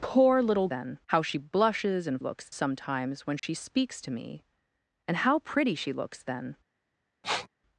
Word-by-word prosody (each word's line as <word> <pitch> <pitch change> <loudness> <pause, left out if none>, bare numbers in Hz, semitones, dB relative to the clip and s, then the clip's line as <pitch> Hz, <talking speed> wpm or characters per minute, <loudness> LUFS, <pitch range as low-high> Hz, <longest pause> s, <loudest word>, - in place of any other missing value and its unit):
Poor 260 0 +7
little 205 -5 +3
then! 130 -6 -5
how 165 -1 +5
she 160 -1 -2
blushes 190 +3 +2
and 130 -2 -2
looks - - -8
sometimes 135 -1 -3
when 145 0 -1
she 160 - -4
speaks 260 +10 -2
to - - -9
me, - - -8 0.6
and - - 0
how 275 +5 +5
pretty 285 - +1
she 140 -1 -3
looks - - -7
then! 130 0 -7
160 Hz, 155 wpm, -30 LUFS, 135-225 Hz, 0.6 s, Poor